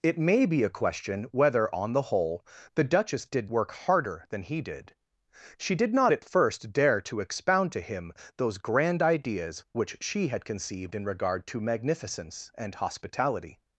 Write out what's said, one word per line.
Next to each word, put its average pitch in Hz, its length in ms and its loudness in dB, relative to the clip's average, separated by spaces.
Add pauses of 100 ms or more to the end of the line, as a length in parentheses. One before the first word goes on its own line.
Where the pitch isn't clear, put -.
It 160 140 2
may 196 300 4
be 156 160 2
a 98 120 0
question 101 560 -2
whether 123 440 4
on 104 180 -2
the 139 80 4
whole 85 420 -2 (300)
the 160 100 2
Duchess 165 440 2
did 113 240 -2
work 113 220 0
harder 117 580 0
than 98 140 -6
he 151 180 -6
did. 80 320 -10 (640)
She - 180 -2
did 220 200 2
not 254 180 6
at - 180 0
first 117 440 2
dare 131 300 4
to 107 180 -4
expound 185 500 0
to 98 100 -4
him 87 300 -8 (240)
those 110 220 0
grand 156 440 2
ideas 117 680 0
which - 320 -2
she 202 240 -2
had 117 180 -4
conceived 95 480 -8
in 101 120 -6
regard 92 420 -2
to 117 140 -6
magnificence 113 920 -4
and 101 200 -10
hospitality. 92 880 -4 (180)